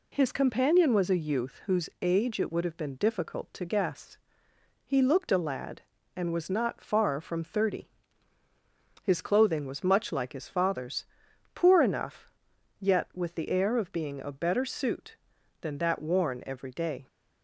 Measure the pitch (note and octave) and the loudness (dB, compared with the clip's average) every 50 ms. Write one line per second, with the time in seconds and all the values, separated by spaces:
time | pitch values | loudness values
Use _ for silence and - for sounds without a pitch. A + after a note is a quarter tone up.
0 | _ _ - - C#4 - - - C4+ C4 - A3 B3+ C#4+ E4+ F4+ F4 C#4 A#3 G3+ | _ _ 0 2 2 2 2 0 0 2 2 2 2 4 4 4 4 4 4 2
1 | F#3 E3+ F#3 F3 D3+ D3+ D3 C3 A#2+ C3 - - - - F#3 F3+ E3 - _ _ | 2 2 0 0 0 0 0 0 0 -2 -8 -12 -2 0 0 0 0 -4 _ _
2 | - F3+ F3+ G3 A#3 B3+ A3 - F3 - E3 E3+ F3 E3+ D#3+ - D#3 C#3+ C3+ C3 | 0 2 2 2 0 0 -2 -2 -2 0 0 -2 -2 -2 -4 -4 -6 -6 -2 0
3 | - A3 - - D#3+ - - A#2 - _ - - F3+ E3+ G#3 G#3 F#3 D#3 C#3 - | 0 0 0 0 -6 -4 -6 -8 -8 _ -8 -10 -6 -2 0 0 0 -2 -4 -10
4 | - - - _ _ _ _ _ _ _ _ _ _ _ _ _ _ _ C4+ C4+ | -18 -20 -20 _ _ _ _ _ _ _ _ _ _ _ _ _ _ _ 2 4
5 | C4 B3+ C4+ F#4+ - - G3 F#3 E3 D3+ C3+ B2+ C3 - - - _ _ _ _ | 4 4 4 2 4 2 0 2 2 -2 -4 -4 -6 -8 -10 -14 _ _ _ _
6 | _ _ _ F3+ F3+ F3 E3 E3+ D#3+ - F#3 G#3+ A#3+ A#3 - - - - - A3 | _ _ _ -4 -4 -2 -2 -4 -2 -2 -2 -2 -2 -4 -6 -8 -6 -2 0 2
7 | A3 D#3 C#3 D3+ - - E3+ E3 D#3+ - - G#3 A3 G#3+ D#3 - - _ _ _ | 2 2 0 -4 -4 -6 -6 -6 -6 -4 -2 -2 -2 -2 -2 -6 -12 _ _ _
8 | _ _ _ _ _ _ _ _ _ _ _ _ _ _ _ _ _ _ _ - | _ _ _ _ _ _ _ _ _ _ _ _ _ _ _ _ _ _ _ -4
9 | _ - F3+ - - - G3+ G#3+ A3 G3 E3+ D3+ D3 C3 C#3 - - F3+ F#3+ G#3+ | _ 0 0 0 0 0 4 4 4 4 2 -2 -4 -6 -8 -4 0 2 2 2
10 | - - E3+ C#3 B2+ C3 - C3+ - - - F3+ F#3 F#3+ G3 D#3 B2+ B2 - - | 0 -2 -4 -4 -4 -4 -8 -12 -12 -6 -2 -2 0 0 -2 -4 -8 -8 -10 -12
11 | - _ _ _ _ _ _ _ _ _ _ - - F4+ F#4+ F4+ C#4 G#3 D3 B2 | -12 _ _ _ _ _ _ _ _ _ _ 2 4 6 6 6 4 2 2 -2
12 | - C#3 - - - _ _ _ _ _ _ _ _ _ _ _ G3 G3 F#3 F3+ | -4 -6 -8 -16 -20 _ _ _ _ _ _ _ _ _ _ _ 2 2 2 2
13 | - _ - F3+ F3+ E3 _ E3+ D#3+ - F#3 F3+ F#3+ G#3 A#3+ B3 G3 - - E3+ | 2 _ -6 -6 -6 -4 _ -6 -4 -2 0 0 0 0 0 -2 -4 -2 -4 -4
14 | D#3+ C#3+ C#3+ C#3 - C#3+ C#3 - E3+ E3+ F#3 A#3+ C4 - - - - B3 F3 - | -4 -4 -6 -6 -8 -8 -6 -2 -2 0 0 0 -2 -4 -6 -2 -2 -2 -2 -2
15 | _ - - _ _ _ _ _ _ _ _ _ - D#3 C#3+ C#3 E3+ E3 - - | _ -20 -20 _ _ _ _ _ _ _ _ _ -8 -8 -4 -2 -2 -2 -2 -2
16 | D#3 D#3 F3 F#3+ F3 C#3+ B2 B2 - - C3+ B2+ - C3 B2 - E3 E3 C#3 B2+ | -2 0 0 0 0 0 -2 -6 -8 -8 -10 -8 -10 -10 -6 -4 -4 -4 -4 -6
17 | C3+ _ _ _ _ _ _ _ | -10 _ _ _ _ _ _ _